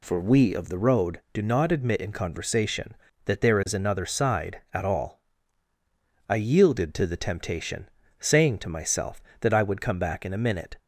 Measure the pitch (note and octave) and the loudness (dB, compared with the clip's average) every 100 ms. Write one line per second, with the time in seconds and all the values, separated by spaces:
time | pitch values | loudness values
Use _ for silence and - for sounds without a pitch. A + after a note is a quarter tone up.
0 | - F2+ F#2 C#3 A#2 F2 F2 F#2 A#2+ A#2+ | -4 -4 4 6 6 2 -6 0 2 2
1 | F2 E2+ _ A2 G#2 A#2+ E3 D#3+ B2 G#2+ | 0 -4 _ -6 0 0 0 0 0 -2
2 | G2+ - F2+ D#2+ - A2+ G#2+ - - - | -4 -6 -6 -6 -2 0 0 -4 -10 -16
3 | _ _ - G2+ A#2+ G#2+ G2 G2 G2+ F#2+ | _ _ -4 2 4 4 2 -2 -2 -2
4 | F2+ - C3+ G#2 E2 - _ - F#2+ F2 | -4 -2 0 -2 -4 -12 _ -4 -2 -2
5 | - - _ _ _ _ _ _ _ _ | -4 -12 _ _ _ _ _ _ _ _
6 | _ _ - G#2+ G#2+ E3 F#3 A2+ E2 - | _ _ -4 -2 2 6 6 6 -2 -2
7 | F2+ E2+ - E2+ - E2+ - - - _ | -2 -2 -4 -4 -6 -6 -6 -10 -12 _
8 | _ _ - D3+ D#3 G#2+ - D#2+ D#2 - | _ _ 2 4 4 0 -6 -6 -4 -4
9 | - - - - A2+ A2 G#2 G2 A#2+ F#2 | -4 -10 -20 -2 2 2 2 -2 -2 -2
10 | F2 D#2 F#2+ F#2+ A#2 F#2 - - | -4 -4 -6 -4 -2 -4 -8 -18